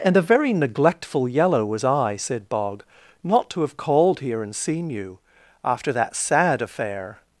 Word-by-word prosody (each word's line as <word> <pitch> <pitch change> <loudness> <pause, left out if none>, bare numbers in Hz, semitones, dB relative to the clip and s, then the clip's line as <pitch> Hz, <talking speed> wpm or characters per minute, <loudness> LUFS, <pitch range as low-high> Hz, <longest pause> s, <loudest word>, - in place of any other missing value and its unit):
"And 190 0 +5
a - - +7
very 240 - +4
neglectful 145 - +1
yellow 145 -3 +2
was 110 +1 -5
I," 130 -5 +1
said 100 0 -6
Bog, 100 -1 -4 0.4
"not 230 +7 +2
to 175 - -4
have 145 -1 -3
called 160 +5 +3
here 120 -5 -4
and 105 -1 -9
seen 165 +7 -3
you, 95 -7 -9 0.4
after - - -1
that - - -1
sad - - +2
affair. 100 -2 -7
135 Hz, 170 wpm, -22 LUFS, 105-170 Hz, 0.4 s, a